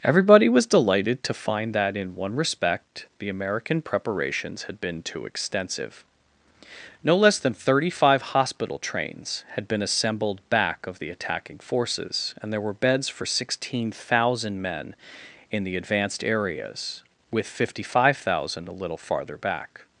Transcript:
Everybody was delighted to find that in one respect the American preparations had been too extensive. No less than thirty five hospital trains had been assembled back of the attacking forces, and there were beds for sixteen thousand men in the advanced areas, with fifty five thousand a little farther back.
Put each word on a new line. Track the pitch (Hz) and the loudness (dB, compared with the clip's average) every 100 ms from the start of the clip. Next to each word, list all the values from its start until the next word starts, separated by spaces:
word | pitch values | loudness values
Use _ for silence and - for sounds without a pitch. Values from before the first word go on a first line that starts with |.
Everybody | - 165 196 208 233 | 4 4 10 8 10
was | 247 | 4
delighted | 233 196 110 98 101 127 | 6 6 6 4 2 -2
to | - | -4
find | - - 107 110 | -4 -2 -2 0
that | 107 101 | 0 0
in | 101 95 | -2 -6
one | 90 95 | -4 -4
respect | 123 160 - 87 90 _ - - _ | -2 -2 0 0 0 _ -20 -20 _
the | 101 | -6
American | 95 98 107 - 160 | -4 -2 -4 -2 -2
preparations | - 101 123 95 69 71 80 98 | 0 -2 -2 -2 -2 -4 -6 -10
had | - 98 | -10 -8
been | 92 82 | -6 -6
too | - 78 | -8 -10
extensive. | 53 - - 98 95 - 57 - _ _ _ _ _ _ - - - - | -10 -8 -4 -4 -4 -6 -8 -12 _ _ _ _ _ _ -20 -20 -20 -4
No | 147 | 2
less | 180 208 196 | 6 6 6
than | 131 | -2
thirty | 110 - 135 170 | 0 2 2 2
five | - 143 135 - | 4 6 6 2
hospital | 135 131 - 113 71 | 0 0 -2 -6 -6
trains | - 92 78 - - - - | -6 -4 -6 -8 -10 -10 -6
had | - 101 | -8 -2
been | 107 | -2
assembled | 98 - 113 107 107 98 _ | 0 0 -2 0 -2 -4 _
back | 113 92 - - | 2 2 -2 -10
of | 90 | -10
the | 76 | -10
attacking | - - 85 - 95 | -8 -6 -6 -8 -18
forces, | - 127 120 - - - - - | -4 -2 -2 -4 -6 -6 -6 -10
and | 107 | -6
there | 107 | -4
were | 104 | -4
beds | 101 131 135 135 | 0 2 2 -2
for | - - | -8 -4
sixteen | - 123 - - 123 113 | -4 -4 -8 -6 -4 -4
thousand | - - 120 117 123 113 98 | -6 2 4 4 0 -4 -4
men | 92 80 64 - - - - - _ | -4 -6 -10 -16 -20 -20 -20 -20 _
in | 107 | -4
the | 92 | -2
advanced | 92 87 104 101 - | -4 0 0 0 -2
areas, | - 110 101 80 52 - - - _ _ _ | -2 0 -2 -4 -10 -10 -12 -12 _ _ _
with | 110 | -4
fifty | - - 120 - | -4 -2 -2 -2
five | 98 123 131 135 | 0 4 4 4
thousand | - 82 71 80 87 | 0 -2 -2 -8 -10
a | 92 | -8
little | 90 82 | -6 -6
farther | - 73 76 76 | -2 -4 -2 -6
back. | 101 82 - - - _ | -4 -4 -8 -18 -20 _